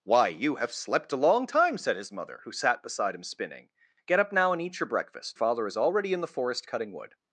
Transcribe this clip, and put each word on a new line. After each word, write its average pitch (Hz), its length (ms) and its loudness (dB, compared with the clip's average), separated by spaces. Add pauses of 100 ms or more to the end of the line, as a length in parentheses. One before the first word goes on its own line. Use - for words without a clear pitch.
"Why, 110 260 6
you 127 260 -2
have 117 160 -4
slept - 420 -2
a 139 40 -2
long 214 280 4
time," 320 320 2
said 113 180 -2
his 95 160 -10
mother, 92 320 -10
who 117 80 -12
sat 120 300 0
beside 104 320 -4
him 90 100 -12
spinning. 71 460 -10 (380)
"Get 180 120 4
up 202 120 0
now 185 200 4
and 175 80 0
eat 180 200 -6
your 135 100 -2
breakfast; - 500 -4
father 117 340 0
is 95 100 -4
already 190 340 2
in 180 100 0
the 165 120 -8
forest 123 340 -4
cutting 110 280 -4
wood." 60 220 -14 (160)